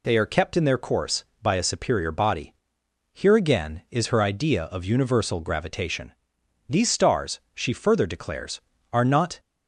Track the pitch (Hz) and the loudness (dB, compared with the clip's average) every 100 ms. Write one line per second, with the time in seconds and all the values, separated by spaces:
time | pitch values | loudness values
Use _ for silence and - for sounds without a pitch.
0 | - 113 104 - 190 180 147 127 - 107 | 2 2 2 0 2 2 2 0 0 -2
1 | 73 - _ _ 110 92 90 95 - 110 | -2 -6 _ _ 0 0 -2 -6 -2 -2
2 | 80 80 107 85 67 _ _ _ _ _ | -2 0 0 0 -8 _ _ _ _ _
3 | _ - 190 226 160 113 78 80 _ 123 | _ 0 4 4 4 0 -2 -12 _ -4
4 | 110 117 101 101 156 104 80 95 92 120 | 0 2 2 0 0 0 -2 -6 0 0
5 | 131 123 - 92 80 80 80 - 85 - | 2 0 0 -4 -2 -4 -4 -6 -6 -6
6 | 58 _ _ _ _ _ - 156 233 - | -10 _ _ _ _ _ -2 0 0 2
7 | 180 82 71 - _ - - 113 208 220 | 4 2 -2 -10 _ -6 -4 -2 2 2
8 | 95 87 - 71 - - _ _ _ 120 | 0 -4 -8 -8 -8 -14 _ _ _ 0
9 | 123 143 175 - _ _ | 4 2 0 -6 _ _